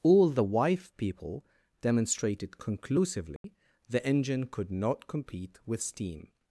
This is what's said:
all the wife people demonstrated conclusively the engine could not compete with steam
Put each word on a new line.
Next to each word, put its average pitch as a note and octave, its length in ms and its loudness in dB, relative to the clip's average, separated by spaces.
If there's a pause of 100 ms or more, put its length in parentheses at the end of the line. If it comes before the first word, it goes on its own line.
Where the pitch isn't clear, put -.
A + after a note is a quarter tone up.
all F3+ 260 8
the B2+ 140 2
wife B2+ 540 0
people G2 480 -6 (360)
demonstrated A2+ 760 0
conclusively G#2+ 960 -4 (340)
the A#2+ 180 -2
engine C3+ 420 0
could G2 240 -6
not G2+ 360 -2
compete - 580 -10
with A2 160 -6
steam - 500 -10 (200)